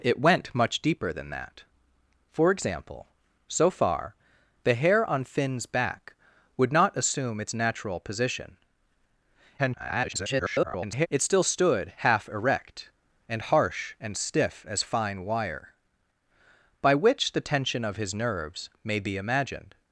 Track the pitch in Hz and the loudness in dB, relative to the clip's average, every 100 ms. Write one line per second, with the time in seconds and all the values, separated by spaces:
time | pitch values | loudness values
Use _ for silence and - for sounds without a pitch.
0 | 123 - 151 180 - 120 117 - 151 170 | 2 4 4 4 0 0 0 2 -2 0
1 | 92 76 71 69 62 - - _ _ _ | -4 -6 -8 -10 -12 -18 -20 _ _ _
2 | _ _ _ - 165 190 107 78 - 62 | _ _ _ 2 2 2 -2 -4 -8 -18
3 | - _ _ _ _ - 170 - 92 73 | -18 _ _ _ _ 2 2 4 0 2
4 | - _ _ _ _ _ 120 117 165 214 | -4 _ _ _ _ _ 0 2 2 2
5 | 226 139 127 - 135 127 - 127 117 - | 0 -4 -4 -2 -2 -4 -4 -4 -4 -6
6 | - _ _ _ _ - 123 156 190 - | -16 _ _ _ _ 0 2 4 4 2
7 | - - 127 107 107 113 117 - 107 87 | -2 -2 -4 -6 -6 -2 -2 -2 -6 -8
8 | - 104 123 - - _ _ _ _ _ | -6 -2 -2 -2 -10 _ _ _ _ _
9 | _ _ _ _ _ - 131 123 - - | _ _ _ _ _ -2 -2 -2 -4 -4
10 | - - 95 135 - 127 - 95 101 123 | -2 -4 -2 0 0 0 0 -2 -4 0
11 | 165 139 - 190 170 - 180 110 - - | 0 0 2 2 2 2 2 2 -2 0
12 | 131 110 - 107 127 113 - - - _ | 4 4 0 -2 0 0 -4 -20 -20 _
13 | _ _ - 113 - 156 98 - - - | _ _ -8 -8 2 2 2 -2 -12 -10
14 | 113 101 - 156 104 - - 101 - 117 | -10 -8 -2 0 0 -4 -8 -6 -2 -2
15 | 107 98 92 113 101 71 - _ _ _ | -2 -4 -4 -2 -2 -6 -12 _ _ _
16 | _ _ _ _ _ _ _ _ 139 143 | _ _ _ _ _ _ _ _ 4 6
17 | 214 277 - 160 - 143 131 127 110 92 | 4 4 -2 -4 -2 -2 0 -2 -4 -4
18 | 101 101 120 92 78 - - _ 110 107 | -6 -2 -2 -2 -6 -12 -16 _ -4 -4
19 | 101 98 101 131 135 73 80 _ _ | -2 -4 -2 -2 -2 -8 -14 _ _